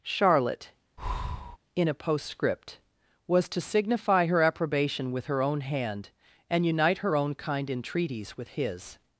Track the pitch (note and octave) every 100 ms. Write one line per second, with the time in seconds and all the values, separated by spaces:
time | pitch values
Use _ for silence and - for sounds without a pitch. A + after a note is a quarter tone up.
0 | - - G3 D#3 A#2+ - - _ _ -
1 | - - - - - - _ - E3 C#3+
2 | - D3+ - - B2+ F#2 - - _ _
3 | _ _ - F3+ F3 F3+ - G#3+ G3+ A#3
4 | - F#3+ E3+ F3 D#3+ - D#3+ C#3+ C#3+ -
5 | C3 B2+ - C#3 C3+ D3 C3+ C#3+ A#2 G2+
6 | G2+ _ _ _ _ F3 E3+ D#3+ D#3 F#3+
7 | G3+ D3+ D3 D3 - C#3 C#3 B2+ A#2+ E3+
8 | E3+ A#2 G2+ - A#2+ - B2 F2+ - -
9 | _